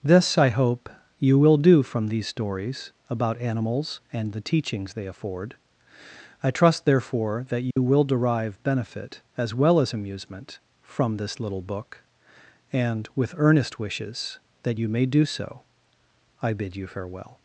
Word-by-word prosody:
This, 175 +4 +6
I 145 -6 +6
hope, 120 0 0 0.3
you 135 -1 +5
will 155 +2 +8
do 160 -1 +8
from 120 -4 -4
these 110 -2 -3
stories 105 +2 -6 0.2
about 115 -1 -2
animals 120 +4 -3
and 110 -2 -5
the 110 +1 -8
teachings 110 - -3
they 110 -3 -7
afford. 95 0 -9 0.9
I 135 - +1
trust, 165 +4 +4
therefore, 120 -4 +1
that 120 0 -2
you 130 +1 -1
will 140 +3 +5
derive 120 -5 -1
benefit, 130 -6 -4 0.2
as 120 -3 -3
well 155 +7 +5
as 130 -3 0
amusement, 100 -2 -10 0.3
from 110 -2 -2
this 105 0 -7
little 100 -5 -6
book; 100 +3 -10 0.7
and 115 -4 -2
with 130 +2 -2
earnest 150 -5 +4
wishes 105 -4 -6 0.2
that 120 -2 -2
you 115 0 -2
may 115 +4 0
do 150 +4 +4
so, - - -8 0.8
I 115 -2 0
bid 100 -3 -8
you 95 -1 -8
farewell. 95 0 -12
120 Hz, 155 wpm, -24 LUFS, 105-135 Hz, 0.9 s, will